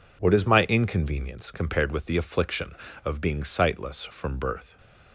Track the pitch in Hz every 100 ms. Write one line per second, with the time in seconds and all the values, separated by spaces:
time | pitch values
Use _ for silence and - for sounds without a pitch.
0 | - - 92 104 107 110 87 113 117 92
1 | 73 71 65 64 - - 82 80 73 76
2 | - 82 - - 87 - - 78 - -
3 | 73 76 82 71 76 - 85 - 65 -
4 | - - 71 65 65 - - - - -
5 | -